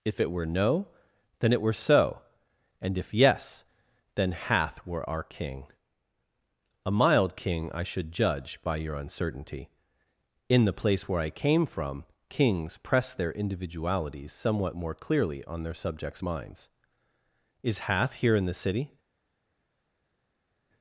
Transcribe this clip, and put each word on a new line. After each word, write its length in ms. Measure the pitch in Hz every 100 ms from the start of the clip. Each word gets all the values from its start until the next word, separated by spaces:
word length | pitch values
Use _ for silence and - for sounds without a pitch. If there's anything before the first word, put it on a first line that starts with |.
If 180 | 110 104
it 120 | 82
were 140 | 87 82
no 420 | 87 104 165 202 _ _ _ _ _
then 140 | 117
it 80 | 117
were 120 | 110
so, 460 | 110 - 120 71 - _ _ _ _ _ _
and 160 | 95 92
if 160 | -
yes 500 | 104 135 - - - _ _ _ _ _ -
then 160 | 92
Hath 540 | 87 - 107 78 - 90
were 220 | 85 -
our 160 | 80
king." 420 | - - 76 65 67 _ _ _ _ _ _ _ _ _ _ _ 101
"A 60 |
mild 440 | 101 147 139 95 -
king 340 | 98 82 82
I 100 | 82
should 300 | 87 - 80
judge 480 | 82 104 71 65 -
by 160 | 82 78
your 180 | 78 73
uncertainty. 720 | 71 - 85 69 71 69 - _ _ _ _ _ _ _ _
In 160 | 123
the 140 | 107 87
place 280 | 110 98 -
where 140 | 90
I 100 | 80
came 360 | - 143 160 165
from 400 | - 71 69 - _ _
kings 480 | - 135 92 80 -
press 340 | - 131 -
their 200 | - 85
individualities 1000 | - 104 92 90 82 82 95 76 69 71
somewhat 420 | - 117 107 92
more 200 | 87 82
clearly 500 | 80 - 156 92 69
on 200 | - 82
their 100 | 82
subjects' 500 | 82 92 80 73 -
minds. 480 | 90 80 52 - - _ _ _ _ _ _ _ _ _
Is 260 | 123 104 -
Hath 240 | 95 127 -
here 200 | 120 107
in 80 |
the 80 | 92
city? 400 | 87 98 101 143 _ _ _ _ _ _ _ _ _ _ _ _ _ _ _ _ _ _ 104